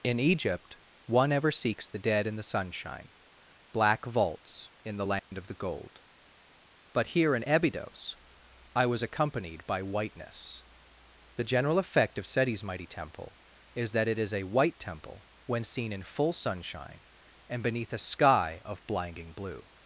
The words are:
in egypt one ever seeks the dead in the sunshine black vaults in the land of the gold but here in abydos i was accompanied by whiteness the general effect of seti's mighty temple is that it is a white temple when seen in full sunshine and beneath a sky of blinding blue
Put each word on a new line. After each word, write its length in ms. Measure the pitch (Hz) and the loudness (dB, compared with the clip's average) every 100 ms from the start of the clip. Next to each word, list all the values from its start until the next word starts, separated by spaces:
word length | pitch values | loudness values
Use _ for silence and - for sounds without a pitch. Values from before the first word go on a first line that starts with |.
in 160 | 123 120 | 0 2
egypt 580 | 139 185 107 90 - - - - | 4 4 2 -2 -6 -20 -20 -18
one 260 | - 120 139 | 2 4 6
ever 200 | 143 151 | 4 2
seeks 360 | 147 117 104 - | 2 -2 -2 -6
the 120 | 107 | -2
dead 260 | 113 107 | 2 2
in 100 | 107 | 2
the 140 | 107 107 | -4 -2
sunshine 600 | 107 92 - - - - - - - - - - | -2 -2 -6 -10 -12 -14 -20 -20 -20 -20 -20 -6
black 320 | 113 107 110 | 2 4 4
vaults 680 | 120 117 92 78 - - - - | 2 2 2 0 -12 -14 -14 -14
in 140 | 110 101 | -10 -4
the 80 | |
land 340 | 98 98 - 95 | 0 -2 -4 -12
of 100 | 92 | -10
the 60 | |
gold 460 | 98 95 76 - - - - - - - - - - - | -6 -6 -6 -10 -20 -20 -20 -20 -20 -20 -20 -20 -20 -2
but 140 | 120 113 | -2 2
here 280 | 170 160 123 | 4 4 2
in 80 | 123 | 4
abydos 680 | 160 160 - - - - - - - - - - | 4 4 0 -10 -10 -10 -10 -20 -20 -20 -20 -4
i 100 | 123 | 2
was 160 | 123 120 | 2 2
accompanied 640 | 113 - 151 135 87 80 | -2 0 -2 -2 -8 -10
by 160 | - 95 | -4 -4
whiteness 840 | 95 104 110 87 - - - - - - - - - - - - | -2 -2 -4 -8 -14 -12 -12 -14 -18 -20 -20 -20 -20 -20 -14 -6
the 80 | |
general 340 | 110 123 143 175 | 0 2 4 2
effect 400 | 180 147 110 - | 2 2 2 0
of 80 | - | -2
seti's 360 | - 131 104 | 0 2 0
mighty 240 | 104 90 87 | -6 -8 -10
temple 520 | - 80 - 85 - - - - | -10 -12 -12 -14 -16 -20 -20 -10
is 180 | 120 117 | -6 0
that 160 | 110 110 | 2 2
it 100 | 110 | 2
is 160 | 104 | 0
a 80 | 101 | -2
white 360 | 95 113 160 - | 0 2 2 0
temple 460 | - 82 - - - - - | -10 -10 -14 -16 -20 -16 -4
when 160 | 117 | -2
seen 280 | 113 - 113 | -2 -4 -4
in 120 | 98 | -8
full 300 | 92 - 151 | -8 -2 0
sunshine 680 | 165 123 92 87 80 73 73 - - - - - | 0 -2 -4 -8 -10 -12 -16 -20 -20 -20 -20 -10
and 140 | 120 | -4
beneath 300 | 117 117 113 | -2 -2 -4
a 60 | 113 | 0
sky 640 | - - 143 120 82 82 - | 0 6 8 8 4 -6 -10
of 180 | 101 | -10
blinding 480 | - 98 87 82 82 | -4 -4 -2 -10 -12
blue 340 | 80 98 69 - - | -10 -8 -10 -14 -20